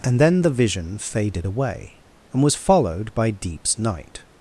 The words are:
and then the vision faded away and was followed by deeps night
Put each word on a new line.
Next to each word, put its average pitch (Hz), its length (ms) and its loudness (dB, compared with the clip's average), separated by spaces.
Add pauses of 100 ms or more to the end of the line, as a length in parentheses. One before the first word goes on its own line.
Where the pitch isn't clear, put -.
and 123 160 2
then 170 220 6
the 170 80 4
vision 101 480 0
faded 104 500 -4
away 101 580 -6 (280)
and 127 100 0
was 143 140 4
followed 110 600 0
by 113 160 2
deeps 92 480 -6
night 107 460 -6 (160)